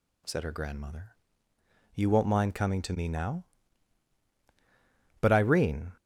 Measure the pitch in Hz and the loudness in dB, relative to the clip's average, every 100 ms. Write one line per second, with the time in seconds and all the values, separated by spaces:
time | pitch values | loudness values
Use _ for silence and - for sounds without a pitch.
0 | _ _ - 82 78 78 76 71 71 85 | _ _ -10 -8 -8 -8 -8 -8 -10 -12
1 | 101 _ _ _ _ _ _ _ _ - | -14 _ _ _ _ _ _ _ _ -4
2 | 101 107 104 104 101 - 101 95 - 85 | 2 2 4 2 0 0 -2 -2 -4 -4
3 | 85 82 87 165 - _ _ _ _ _ | -4 -4 -4 -6 -12 _ _ _ _ _
4 | _ _ _ _ _ _ _ _ _ _ | _ _ _ _ _ _ _ _ _ _
5 | _ _ 110 107 104 170 107 71 85 - | _ _ 4 6 6 4 2 -2 -8 -14